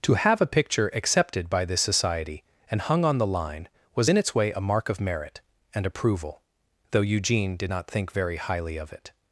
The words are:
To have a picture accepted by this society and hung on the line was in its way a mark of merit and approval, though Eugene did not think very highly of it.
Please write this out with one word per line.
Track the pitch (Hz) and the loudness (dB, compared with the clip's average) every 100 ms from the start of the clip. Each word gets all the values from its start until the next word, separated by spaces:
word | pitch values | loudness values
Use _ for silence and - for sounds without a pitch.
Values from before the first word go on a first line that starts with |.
To | - | 4
have | 117 208 220 | 4 4 4
a | 165 | 4
picture | 156 - - 107 | 2 2 0 0
accepted | 117 - 185 - - 87 | 0 2 2 2 -4 -2
by | 92 | -2
this | 90 90 | 0 0
society | - 98 92 85 78 76 _ _ _ | 0 0 0 -2 -6 -10 _ _ _
and | 107 | -4
hung | - 165 | 0 2
on | 165 135 | 2 2
the | 104 | 0
line | 92 78 76 - _ _ | 0 -4 -8 -14 _ _
was | - 117 | 0 4
in | 202 | 4
its | - | 2
way | 117 107 | 0 0
a | 98 | 0
mark | 98 107 - | 0 0 0
of | 101 | -2
merit | 98 82 76 - _ _ _ | -2 -4 -6 -14 _ _ _
and | 107 | -4
approval, | 95 - 117 95 76 - _ _ _ _ _ | -4 0 0 0 -4 -12 _ _ _ _ _
though | 107 | 0
Eugene | 101 104 95 113 98 90 | 2 0 2 0 0 -4
did | 95 | -4
not | 92 - | -4 -4
think | 110 95 | -4 -2
very | 98 90 85 | -2 -2 -4
highly | - 87 82 78 | -4 -4 -4 -8
of | 78 | -10
it. | 80 - _ _ | -14 -18 _ _